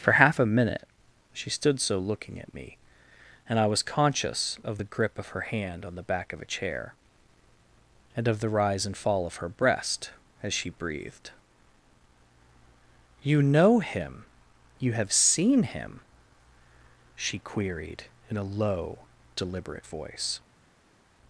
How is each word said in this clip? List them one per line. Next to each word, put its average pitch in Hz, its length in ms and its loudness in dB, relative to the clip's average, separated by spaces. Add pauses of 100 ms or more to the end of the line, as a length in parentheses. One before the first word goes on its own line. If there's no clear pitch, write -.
For 110 120 6
half 147 260 8
a 123 80 4
minute 110 400 2 (440)
she - 200 -10
stood 143 280 0
so 101 200 -2
looking 95 400 -6
at - 160 -18
me, 67 240 -14 (680)
and 113 120 2
I 107 80 4
was 104 160 2
conscious - 840 0
of 110 140 -6
the 107 80 -6
grip - 320 -2
of - 100 -10
her - 140 -8
hand 95 420 -6
on 87 120 -12
the 87 60 -10
back 90 300 -4
of 80 80 -10
a - 60 -12
chair, 67 500 -6 (1200)
and 117 120 0
of 110 100 0
the 110 100 -2
rise 101 380 2
and 98 100 -6
fall 98 300 0
of 82 100 -10
her 85 120 -8
breast - 600 -2 (300)
as 101 140 -6
she - 160 -6
breathed.' - 640 -10 (1900)
You 147 180 4
know 165 380 8
him! 76 460 -6 (520)
You 123 140 0
have 110 200 0
seen 226 520 4
him?' 58 380 -8 (1120)
she - 240 -6
queried 82 640 -6 (260)
in 110 60 -4
a 101 80 -4
low, 98 560 -2 (340)
deliberate 90 540 -8
voice. - 500 -8 (920)